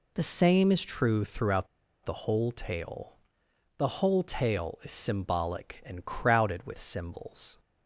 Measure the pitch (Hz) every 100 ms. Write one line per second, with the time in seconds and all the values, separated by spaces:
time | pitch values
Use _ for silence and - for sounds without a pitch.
0 | _ - 160 - 175 185 190 185 - -
1 | 120 107 101 - 107 95 - _ _ _
2 | - 90 - 110 120 - - 85 - -
3 | - _ _ _ _ _ _ _ 135 -
4 | 190 190 175 - 123 98 82 - - -
5 | - 101 92 87 85 87 - - - 82
6 | - - 123 117 107 85 - - - 95
7 | 85 - - - - - _ _